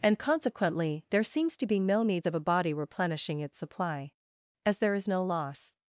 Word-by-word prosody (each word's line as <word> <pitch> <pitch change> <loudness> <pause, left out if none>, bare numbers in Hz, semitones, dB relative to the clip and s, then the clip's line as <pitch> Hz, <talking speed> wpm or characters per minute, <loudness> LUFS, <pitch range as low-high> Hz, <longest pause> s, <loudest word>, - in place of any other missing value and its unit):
And 210 0 +6
consequently 170 - 0
there 205 +1 +4
seems 320 +7 0
to 260 - -1
be 210 -2 +3
no 200 +3 +3
needs 185 -6 +1
of 175 - +1
a 165 - 0
body 175 +1 +2
replenishing 155 0 -2
its 145 -2 -7
supply, 155 -4 -5 0.5
as 210 -2 +3
there 210 -2 +3
is 200 0 -2
no 185 -1 +1
loss. 160 -6 -4
180 Hz, 190 wpm, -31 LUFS, 160-210 Hz, 0.5 s, And